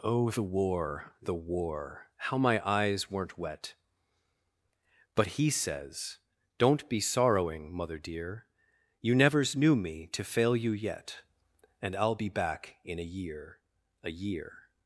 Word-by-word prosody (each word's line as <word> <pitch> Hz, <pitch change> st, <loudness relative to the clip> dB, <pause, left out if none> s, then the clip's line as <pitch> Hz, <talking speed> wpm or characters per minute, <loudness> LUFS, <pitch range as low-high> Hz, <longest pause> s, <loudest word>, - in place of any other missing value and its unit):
Oh, 120 Hz, +1 st, +2 dB
the 115 Hz, -, -1 dB
war, 95 Hz, -2 st, -2 dB
the -, -, -3 dB
war! 85 Hz, -4 st, -5 dB
How 130 Hz, -, -2 dB
my 120 Hz, -4 st, +5 dB
eyes 100 Hz, -1 st, +2 dB
weren't 95 Hz, -2 st, -5 dB
wet! -, -, -8 dB, 1.4 s
But -, -, +1 dB
he 150 Hz, +1 st, +4 dB
says: -, -, -2 dB, 0.4 s
"Don't 140 Hz, +4 st, +5 dB
be 115 Hz, -6 st, -1 dB
sorrowing, 90 Hz, -9 st, +2 dB
mother 85 Hz, -2 st, -6 dB
dear; 85 Hz, +7 st, -9 dB, 0.5 s
You 115 Hz, -, +3 dB
nevers 140 Hz, +1 st, +6 dB
knew 155 Hz, +2 st, +7 dB
me 80 Hz, -7 st, -4 dB
to 105 Hz, -, -4 dB
fail 115 Hz, +3 st, +3 dB
you 115 Hz, -1 st, +1 dB
yet, 105 Hz, -1 st, -6 dB, 0.6 s
And 95 Hz, -1 st, -4 dB
I'll 110 Hz, +2 st, +2 dB
be 110 Hz, -1 st, -4 dB
back -, -, -4 dB
in 85 Hz, -1 st, -7 dB
a -, -, -5 dB
year, 85 Hz, -3 st, -10 dB, 0.4 s
a -, -, -5 dB
year." 95 Hz, +4 st, -8 dB
100 Hz, 140 wpm, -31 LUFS, 85-120 Hz, 1.4 s, knew